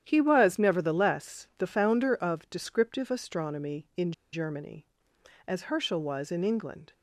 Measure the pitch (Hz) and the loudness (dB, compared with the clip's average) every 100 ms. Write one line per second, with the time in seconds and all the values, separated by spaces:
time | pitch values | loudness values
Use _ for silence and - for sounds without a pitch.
0 | - 302 302 294 202 185 208 180 160 160 | 2 2 6 6 6 6 2 4 0 2
1 | 196 147 - - - _ 180 214 208 233 | 2 2 -8 -18 -20 _ -4 2 2 2
2 | 262 247 175 165 - 175 - - 226 - | 2 0 -2 -4 -6 -10 -4 0 0 -2
3 | 262 254 - 175 156 147 147 147 - - | -4 -6 -4 -6 -4 -6 -6 -8 -8 -4
4 | 175 160 _ 165 156 147 147 156 _ _ | -4 -4 _ -8 -6 -6 -12 -18 _ _
5 | _ _ - - - 180 - 311 - 175 | _ _ -20 -18 -6 -6 -4 -4 -2 -2
6 | 147 139 147 170 196 226 156 - 156 _ | -2 -6 -4 -2 0 -2 -4 -14 -20 _